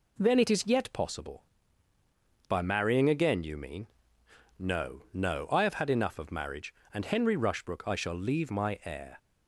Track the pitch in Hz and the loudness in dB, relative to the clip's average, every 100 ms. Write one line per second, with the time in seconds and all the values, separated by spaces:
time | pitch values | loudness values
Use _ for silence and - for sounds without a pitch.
0 | _ - 208 254 226 208 202 254 - - | _ 2 4 6 6 4 4 0 0 -4
1 | 87 - 76 67 _ _ _ _ _ _ | -4 -4 -10 -14 _ _ _ _ _ _
2 | _ _ _ _ _ 92 87 104 107 127 | _ _ _ _ _ 0 2 2 4 4
3 | 139 147 165 101 78 76 67 82 110 _ | 4 4 2 2 -2 -8 -8 -10 -12 _
4 | _ _ _ - _ - 92 87 65 65 | _ _ _ -20 _ -8 -2 -2 -4 -10
5 | - 90 92 73 76 160 208 - 147 123 | -10 -2 -2 -2 0 2 2 0 0 2
6 | 98 - 85 82 71 69 - _ _ 104 | 0 -4 -8 -6 -6 -8 -12 _ _ -8
7 | - 214 233 196 110 - - 85 - 95 | -2 0 2 2 0 -2 -8 -8 -4 -2
8 | 87 87 104 156 147 101 104 104 - 71 | -2 -4 -2 -2 -2 -2 -2 -4 -8 -10
9 | 67 - _ _ | -12 -18 _ _